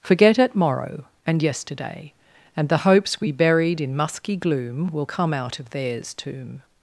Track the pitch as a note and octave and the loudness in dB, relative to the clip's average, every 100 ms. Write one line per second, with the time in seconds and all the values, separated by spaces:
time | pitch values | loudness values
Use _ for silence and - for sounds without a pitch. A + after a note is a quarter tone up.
0 | - F#3 G#3+ A3 B3+ G3+ E3 B2+ B2+ - | 2 6 6 6 2 2 2 0 -4 -10
1 | - _ - D#3+ D#3 C3 - B2 B2+ - | -16 _ -2 2 0 -2 -10 -10 -10 -12
2 | D3+ _ _ _ _ - D3+ D#3+ F#3+ F#3+ | -16 _ _ _ _ -2 2 4 6 4
3 | G3 - D#3 C3 E3 E3 E3 E3 C#3 C3+ | 4 -6 -6 2 4 4 2 -2 -4 -2
4 | D3+ - - G3 F3 C#3 A#2+ B2+ F3 D#3 | -4 -4 -6 -4 -2 -2 -4 -4 -4 -4
5 | C#3+ - E3+ C#3+ B2 - A#2+ C#3+ C3 A#2+ | -4 -2 0 0 -4 -10 -10 -6 -4 -6
6 | - - C#3 C3+ A#2 B2+ _ _ | -10 -12 -12 -12 -12 -14 _ _